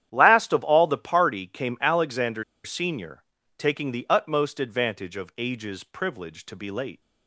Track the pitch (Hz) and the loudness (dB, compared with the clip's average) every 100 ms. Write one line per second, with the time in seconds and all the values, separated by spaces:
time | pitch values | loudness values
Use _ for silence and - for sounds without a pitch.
0 | _ 117 170 220 - 147 143 151 170 143 | _ 6 8 8 4 -2 4 4 6 0
1 | - 175 170 104 92 - 127 120 139 170 | 0 2 2 0 -10 -6 -6 0 0 2
2 | 156 127 120 110 110 _ - - 175 143 | 0 -2 -4 -4 -12 _ -14 -6 -6 -6
3 | 82 - _ _ _ _ 147 147 147 120 | -10 -16 _ _ _ _ -2 -2 -6 -6
4 | - 170 - 151 147 - 127 110 120 101 | 0 0 2 -2 -2 -4 -4 0 -2 -2
5 | 92 98 90 - 120 123 107 95 - - | -10 -10 -12 -8 -8 -6 -8 -10 -14 -8
6 | 185 120 85 78 - 92 101 101 131 82 | -8 -6 -14 -14 -18 -12 -10 -8 -8 -12
7 | _ _ | _ _